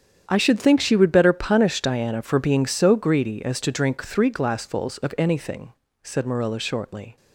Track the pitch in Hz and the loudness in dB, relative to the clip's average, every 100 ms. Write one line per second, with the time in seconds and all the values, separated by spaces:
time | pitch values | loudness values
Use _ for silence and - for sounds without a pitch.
0 | _ _ - 196 - 220 277 285 - 214 | _ _ -2 0 2 4 4 4 4 4
1 | 185 180 175 175 - 214 208 - 131 123 | 6 6 4 2 0 2 2 0 -4 -2
2 | 117 113 - 139 143 139 131 - 180 220 | -2 -4 -2 -2 2 0 0 2 2 4
3 | 156 156 110 107 120 131 - 131 139 135 | 2 0 -2 -4 -6 -4 -4 -2 -2 -2
4 | - - 247 220 127 143 - 107 107 - | -6 0 0 0 -4 -4 -6 -4 -4 -6
5 | 143 - 165 156 - - - _ _ _ | -6 -2 -2 -2 -6 -12 -14 _ _ _
6 | - - 127 123 113 110 - 120 104 104 | -8 -6 -4 -4 -4 -4 -6 -6 -8 -12
7 | 104 _ _ | -16 _ _